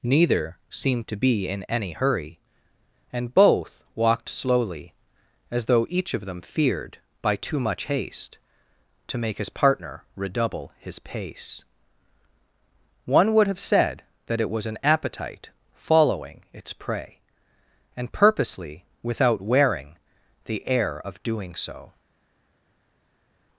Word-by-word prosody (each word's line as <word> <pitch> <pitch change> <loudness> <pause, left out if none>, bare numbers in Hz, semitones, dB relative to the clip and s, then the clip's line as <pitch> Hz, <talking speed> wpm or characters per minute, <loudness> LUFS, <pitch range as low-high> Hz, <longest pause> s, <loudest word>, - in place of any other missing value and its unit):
Neither 120 - +3
seemed 125 -4 +1
to 110 - -4
be 110 -5 +2
in 100 +1 -4
any 105 -3 -3
hurry, 85 - -1 0.7
and 120 0 -5
both - - +5
walked 115 0 +1
slowly, 105 - 0 0.6
as 120 -1 -1
though 120 -1 +4
each 185 +1 -1
of 100 - -6
them 90 -2 -8
feared 80 - -1 0.2
by 105 -1 +2
too 150 +8 -3
much 110 -5 -2
haste 140 -2 -4 0.7
to 125 - -4
make 110 -3 -3
his - - -2
partner 140 -1 +1
redouble 100 +4 -3
his - - -6
pace. - - -7 1.4
One 220 +4 +5
would 215 -1 +7
have 195 -2 -2
said - - +3 0.2
that 115 -1 -1
it 110 - 0
was 110 +1 -2
an 110 -1 -5
appetite 155 +2 0 0.2
following 160 -1 +2
its - - -6
prey, - - -7 0.8
and 125 0 -7
purposely 90 - +3 0.2
without 120 -3 +2
wearing 105 - +2 0.5
the 110 -2 -5
air 125 -3 0
of 100 0 -11
doing 105 -7 -5
so. - - -3
115 Hz, 125 wpm, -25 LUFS, 100-130 Hz, 1.4 s, would